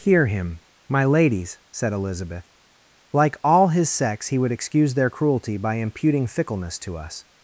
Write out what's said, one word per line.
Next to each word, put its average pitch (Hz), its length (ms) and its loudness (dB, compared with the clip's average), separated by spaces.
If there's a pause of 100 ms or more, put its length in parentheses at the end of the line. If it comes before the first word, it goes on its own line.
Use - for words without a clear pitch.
"Hear 180 220 4
him, 87 360 -4 (280)
my 135 160 2
ladies," 135 540 2 (120)
said 110 220 -4
Elizabeth; 92 520 -6 (680)
"like 147 300 2
all 180 240 6
his 170 200 2
sex, - 420 -2
he 131 100 0
would 127 120 0
excuse 143 440 0
their 131 160 2
cruelty 123 480 -2
by 110 160 -2
imputing 127 520 0
fickleness 95 520 -6
to 90 180 -8
us." 80 300 -12 (180)